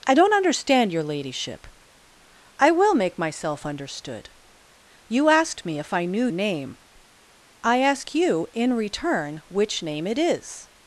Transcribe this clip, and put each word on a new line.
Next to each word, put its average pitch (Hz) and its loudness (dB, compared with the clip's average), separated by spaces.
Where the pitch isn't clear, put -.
"I 269 6
don't 359 6
understand 277 2
your 165 -2
ladyship." 139 -8
"I 294 8
will 381 4
make 185 0
myself 156 -4
understood. 139 -10
You 269 2
asked 311 0
me 156 -4
if 151 -8
I 175 0
knew 208 -2
name. 165 -4
I 240 2
ask 269 0
you, 285 0
in 247 0
return, 180 -4
which 202 -2
name 156 -4
it 233 -2
is? - -2